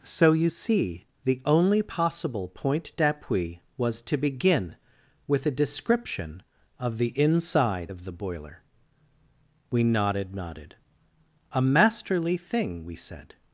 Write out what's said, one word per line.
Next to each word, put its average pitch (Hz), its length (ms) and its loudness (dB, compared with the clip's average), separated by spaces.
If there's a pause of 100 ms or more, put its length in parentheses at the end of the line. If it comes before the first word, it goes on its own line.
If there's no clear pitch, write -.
"So - 280 4
you 160 180 2
see 123 600 0 (180)
the 131 200 0
only 185 380 4
possible 143 680 -4
point 147 480 -4
d'appui 98 640 0 (160)
was 120 260 -2
to - 140 -2
begin 131 580 0 (520)
with 139 200 0
a 147 40 2
description 135 920 -2 (360)
of 117 200 -4
the 120 200 0
inside 135 720 2
of 90 140 -10
the 90 100 -8
boiler." 85 520 -8 (1040)
We 120 140 2
nodded 101 500 0
nodded. 82 400 -10 (800)
"A 131 80 0
masterly 170 760 2
thing," 107 460 -4
we 85 140 -8
said. - 400 -12 (160)